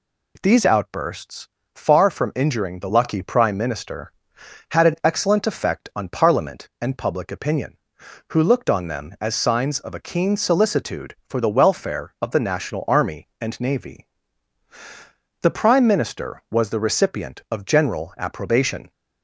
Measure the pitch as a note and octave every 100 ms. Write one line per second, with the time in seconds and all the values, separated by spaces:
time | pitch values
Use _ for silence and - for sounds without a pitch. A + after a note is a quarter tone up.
0 | _ _ _ _ F#3+ A#3 - A2 - F#2
1 | D2+ E2+ - - - _ _ - - D3+
2 | G3 - A#2 - D3 A#2+ F#2 F2+ F#2+ A2
3 | B2 G2+ - B2 A2 G2 B2 A2 - D2+
4 | - _ _ _ - - _ D#3+ E3 D#3
5 | D#3+ - F#3+ G#3 G#3 - F2+ E2+ - -
6 | F#2+ - E3 C3 D2 C2 - _ B2+ C3
7 | G#2+ F2 F2+ G2+ D3 D#3 C2 _ _ _
8 | - - _ D#3+ E3 B3 - G2 F2 D2
9 | D2+ G2 A2 - C3 A#2 C#3 C#3+ F#2 F2
10 | - E3+ F#3+ G3+ - F3 G#3+ C3 - D#2
11 | C#2 - _ B2+ A2 A2 E3+ F3+ F#2+ D2
12 | D2+ _ A#2 D3+ G#2 F2+ - G#2 - C#3
13 | A2+ D2+ - _ A2+ - B2 C#3 - -
14 | _ _ _ _ _ _ _ - - -
15 | - _ _ _ E3+ - G#3+ C4 A#3+ F#3+
16 | A2+ - B1+ - _ A2+ A2 A2 G#2 -
17 | F#3+ G#2+ D2 - _ G#2+ G2 D3 C#3+ E2
18 | E2 - F2+ - G2+ A#2 C3+ D2 - _
19 | _ _